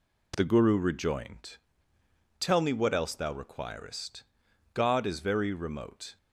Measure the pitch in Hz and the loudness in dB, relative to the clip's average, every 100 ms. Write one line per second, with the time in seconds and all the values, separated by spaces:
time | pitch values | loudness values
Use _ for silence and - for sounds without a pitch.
0 | _ _ _ - 90 117 113 104 90 73 | _ _ _ -2 4 6 6 4 2 0
1 | 85 67 60 - - - _ _ _ _ | -2 -4 -8 -16 -20 -20 _ _ _ _
2 | _ _ _ _ - 175 156 117 117 90 | _ _ _ _ 2 2 2 2 2 2
3 | 80 - 78 69 67 - 62 53 - - | -2 -4 -6 -6 -10 -10 -10 -10 -12 -12
4 | - - _ _ _ _ _ - 120 127 | -14 -16 _ _ _ _ _ 0 2 2
5 | 110 78 90 107 101 90 82 73 - - | 0 -4 0 0 0 -4 -6 -8 -12 -14
6 | - - _ | -18 -18 _